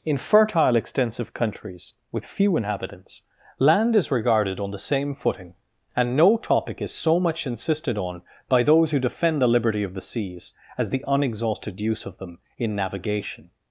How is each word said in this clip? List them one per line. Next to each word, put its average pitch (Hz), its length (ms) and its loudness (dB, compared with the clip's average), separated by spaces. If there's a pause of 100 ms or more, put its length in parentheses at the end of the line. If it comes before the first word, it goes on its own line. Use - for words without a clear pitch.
In 147 140 0
fertile 165 600 4
extensive 117 580 -2
countries, 101 580 -4 (180)
with 113 140 -4
few 196 320 0
inhabitants, 98 640 -6 (380)
land 202 360 4
is 190 140 2
regarded 110 500 2
on 101 120 -4
the 101 80 -8
same 143 340 -2
footing. 98 400 -4 (420)
And 123 200 0
no 185 220 6
topic 123 440 -2
is 101 120 -4
so 165 260 2
much 175 260 -2
insisted 123 540 -2
on 90 240 -8 (260)
by 123 140 4
those 156 280 4
who 147 80 2
defend 143 440 0
the 120 100 4
liberty 113 300 2
of 92 100 -4
the 95 80 -6
seas, 92 520 -6 (220)
as 113 140 -2
the 127 180 -4
unexhausted 113 720 -2
use 107 280 -2
of 92 100 -12
them 87 220 -12 (180)
in 110 180 -4
navigation. 101 760 -6 (180)